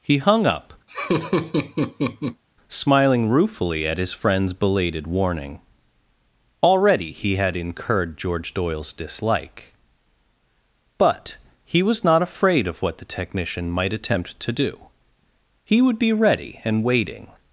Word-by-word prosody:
He 145 - +3
hung 205 +10 +4
up, - - -1 1.9
smiling 135 -5 +4
ruefully 115 - +1
at 80 +2 -2
his 90 0 -1
friend's 95 -1 0
belated 90 -5 -1
warning. 85 -5 -3 1.0
Already 185 - +5
he 100 -2 -2
had 95 -2 0
incurred 85 -1 -3
George 85 -2 -4
Doyle's 80 -5 -3
dislike. - - -4 1.2
But - - +2 0.3
he 170 - +2
was 225 +2 +1
not 165 0 +6
afraid 180 - +2
of 85 -2 -7
what - - -2
the - - -15
technician 85 -2 -5
might 90 +3 -1
attempt 95 -4 -3
to - - -2
do. - - -3 0.8
He 225 +3 +4
would 255 -3 +3
be 225 -2 +3
ready 220 -1 +1
and 110 0 0
waiting. 125 -3 -1
100 Hz, 125 wpm, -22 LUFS, -, 1.9 s, not